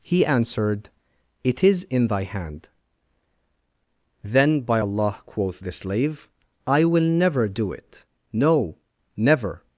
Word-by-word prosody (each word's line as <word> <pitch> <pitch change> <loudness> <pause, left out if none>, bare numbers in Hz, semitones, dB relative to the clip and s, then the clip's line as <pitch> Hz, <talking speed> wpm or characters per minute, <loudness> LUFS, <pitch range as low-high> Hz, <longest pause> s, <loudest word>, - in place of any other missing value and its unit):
He 175 0 +2
answered, 110 -6 0 0.5
"It 125 +6 -1
is 190 -2 +5
in 125 -8 +1
thy 100 -3 -2
hand." 90 -6 -10 1.5
"Then 135 +7 +3
by 115 -2 +1
Allah," 105 -1 -1
quoth 95 -3 -5
the 95 -1 -8
slave, 125 +12 -3 0.4
"I 145 +4 +4
will 165 0 +3
never 165 -7 +2
do 105 -1 -4
it; - - -16 0.3
no, 135 - +2 0.4
never!" 115 - +1
115 Hz, 125 wpm, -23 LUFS, 100-150 Hz, 1.5 s, is